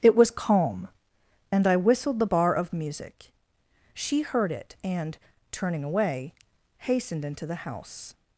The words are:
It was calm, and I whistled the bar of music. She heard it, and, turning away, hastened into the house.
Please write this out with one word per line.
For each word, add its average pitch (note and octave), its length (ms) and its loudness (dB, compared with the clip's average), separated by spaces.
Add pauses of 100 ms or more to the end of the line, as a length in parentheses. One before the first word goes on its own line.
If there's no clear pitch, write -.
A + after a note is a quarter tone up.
It A3+ 140 8
was A#3 160 8
calm, C#3+ 560 0 (640)
and G3 160 2
I F#3 100 4
whistled A#3+ 400 2
the A3 80 2
bar F3 300 2
of F3 180 -2
music. - 600 -10 (640)
She - 280 -2
heard A3 320 -2
it, - 280 -12
and, F3 360 -4 (340)
turning E3+ 320 -4
away, D3+ 500 -2 (440)
hastened F3 480 -4
into D3 200 -8
the E3 220 -8
house. - 480 -14 (240)